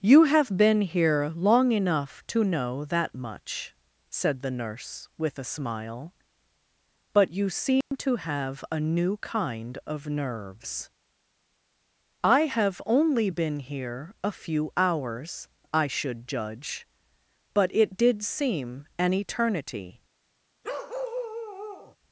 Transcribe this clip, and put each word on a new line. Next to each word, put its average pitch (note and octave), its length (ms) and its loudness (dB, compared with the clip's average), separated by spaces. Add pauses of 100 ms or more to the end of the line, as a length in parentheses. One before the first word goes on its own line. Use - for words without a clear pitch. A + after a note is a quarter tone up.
"You C4+ 200 10
have C#4+ 340 4
been G#3+ 240 6
here D#3 540 2
long A3+ 360 4
enough F3+ 560 0
to A3+ 160 0
know C#3+ 420 0
that E3+ 280 -2
much," - 640 -10 (340)
said C#3 320 -2
the C3+ 80 -4
nurse A#2 580 -8 (120)
with D#3+ 180 -2
a C3+ 60 -8
smile, A#2 720 -8 (960)
"but G3+ 160 6
you F#3+ 220 -2
seem C4+ 460 0
to B3+ 180 0
have C#3+ 560 -6
a D#3 80 -2
new E3+ 380 0
kind B2 680 -4
of D3+ 220 -6
nerves." A#2 840 -6 (1300)
"I C4+ 240 6
have G#3 400 0
only B3+ 420 4
been D#3 320 0
here C3+ 540 -8 (100)
a G3+ 80 0
few D#3 460 -4
hours, D3+ 720 -2 (240)
I D#3 140 4
should B2 400 -4
judge, A2+ 600 -6 (640)
but G3 240 4
it G#3 220 4
did A#3 260 4
seem C#3+ 640 -4 (100)
an F3+ 140 2
eternity. F#3 880 -4 (2000)